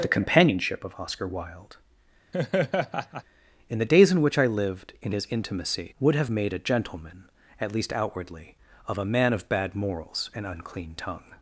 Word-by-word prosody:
The - - 0
companionship - - +4
of - - -11
Oscar 95 - -6
Wilde, 90 -1 -11 1.9
in 115 - -4
the 115 - 0
days 185 - +9
in 180 -4 +3
which 145 -1 +3
I 130 - +6
lived 100 -4 -4
in 100 - -5
his 100 0 -3
intimacy, 95 -6 -4
would 145 +3 +4
have 145 -6 0
made 105 -3 -1
a - - -3
gentleman, 90 -6 -4 0.4
at 105 -2 -4
least 110 0 -2
outwardly, 90 -7 -6 0.3
of - - -4
a 100 - -3
man 120 +3 +3
of 95 -4 -7
bad 95 0 -1
morals 100 -5 -4
and 105 - -8
unclean 85 -2 -11
tongue." - - -9
100 Hz, 170 wpm, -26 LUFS, 90-115 Hz, 1.9 s, days